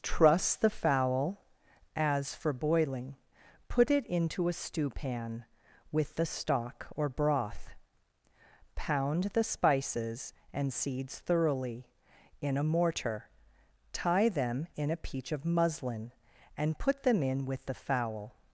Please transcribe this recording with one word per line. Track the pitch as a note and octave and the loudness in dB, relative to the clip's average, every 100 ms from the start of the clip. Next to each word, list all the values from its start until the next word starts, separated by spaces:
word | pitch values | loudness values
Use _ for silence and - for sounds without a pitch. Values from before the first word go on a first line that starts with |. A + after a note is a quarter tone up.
Truss | - - D#3 F3+ - | 0 6 6 6 0
the | - A3 | 0 0
fowl | - D3+ C3+ C3 C3 D3 G3+ _ _ _ _ - | 2 0 2 2 0 -2 -6 _ _ _ _ -10
as | - D3+ C#3+ C#3+ | -2 0 0 -4
for | - D#3 | -4 -4
boiling, | B2+ D3+ E3 D3+ B2+ C3 C3+ _ _ - - _ | -2 2 2 2 -2 -8 -14 _ _ -20 -20 _
put | - A#3+ | 4 4
it | C#4+ A#3 | 4 2
into | F3 E3 - F3 | 0 0 0 -2
a | |
stewpan | E3+ - - D3 - C#3 A#2+ A#2 A2+ - _ _ - - | -2 -6 -2 -2 -2 -4 -4 -4 -8 -10 _ _ -20 -4
with | D3+ D3 - | -2 -2 -2
the | E3+ | -2
stock | - - C3 A#2+ - - | -2 0 0 0 -10 -12
or | - D3 | -4 -4
broth; | C3 D3+ C#3+ G#2+ - - - - _ _ _ _ _ - - - | 0 2 2 0 -4 -8 -12 -20 _ _ _ _ _ -20 -20 -10
pound | - - D3 C#3 D#3+ G3 | -4 0 2 2 0 0
the | A#3 | 0
spices | A3 - E3 C#3 - A#2 A2+ A#2+ - - - | -2 2 4 4 0 -4 -4 -6 -12 -16 -8
and | C#3+ C#3 | -2 -2
seeds | - C#3+ B2+ C3 - | -2 -4 -4 -6 -8
thoroughly | - E3+ D#3+ C3 B2+ A#2 - _ _ - - - | 0 2 2 0 -4 -8 -12 _ _ -20 -20 -6
in | C#3+ C#3 | -2 0
a | |
mortar, | D3+ E3 E3+ - A#2+ G#2+ - _ - - _ _ _ | 2 2 2 0 -4 -6 -10 _ -20 -20 _ _ _
tie | - F3 F3+ A3+ | -4 0 2 2
them | E3 A#2+ B2 E3+ | 2 0 -2 -6
in | - D3 | -4 -2
a | E3 | -2
peach | - C3+ - | -4 -6 -4
of | D3 | -4
muslin, | D#3 E3+ E3+ D3+ B2+ A2+ A2+ _ _ - - - | 0 2 2 0 -6 -6 -8 _ _ -20 -16 -2
and | D3+ D#3+ | -2 2
put | - C4+ | 0 2
them | B3+ G#3+ | 2 2
in | C3+ C3+ | 2 0
with | C3+ C3 | -2 -4
the | - | -6
fowl. | B2+ - C3 A#2 G#2+ G#2+ - _ | -8 -2 0 0 -4 -10 -16 _